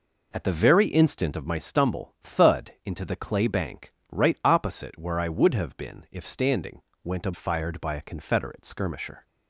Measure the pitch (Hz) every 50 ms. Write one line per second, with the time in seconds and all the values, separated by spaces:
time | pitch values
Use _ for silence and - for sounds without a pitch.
0 | _ _ _ _ _ _ - 92 - 101 87 78 95 127 165 196 214 - - -
1 | 160 151 - - 92 76 73 80 69 76 85 80 - - - 151 143 123 78 64
2 | 50 - _ _ _ - - - 180 139 - - - - - _ _ 101 90 -
3 | 95 80 92 - - - 110 98 107 117 95 95 82 62 - - - - _ _
4 | _ _ - 85 117 165 160 _ - 139 160 165 - 95 80 - - 62 - -
5 | 80 87 85 85 85 85 80 92 151 180 135 104 85 69 - - 73 58 50 52
6 | 50 _ - 92 - - - - 127 135 135 98 78 - - - _ _ _ _
7 | _ 85 92 90 - 98 85 - - 98 85 82 80 85 80 78 - 78 76 73
8 | - - 87 78 - - 117 101 - 62 - - - - - - 98 87 76 -
9 | - - - - _ _ _ _ _